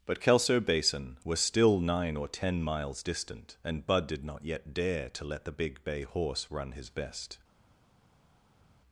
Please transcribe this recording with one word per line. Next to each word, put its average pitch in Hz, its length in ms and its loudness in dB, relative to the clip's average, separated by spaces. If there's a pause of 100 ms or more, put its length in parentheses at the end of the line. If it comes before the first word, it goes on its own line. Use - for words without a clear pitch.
But - 140 -2
Kelso 123 400 6
Basin 73 640 0
was 82 160 0
still 110 400 6
nine 85 340 0
or 73 140 -4
ten 90 340 -2
miles 76 400 -4
distant, - 640 -6
and 80 220 -4
Bud 92 200 4
did 71 180 -4
not 73 200 -10
yet 78 300 -6
dare 87 360 -2
to - 140 -10
let 73 200 -6
the 82 80 -8
big 76 320 -4
bay 73 180 -4
horse 73 480 -4
run 69 220 -6
his 65 180 -12
best. - 480 -10 (1500)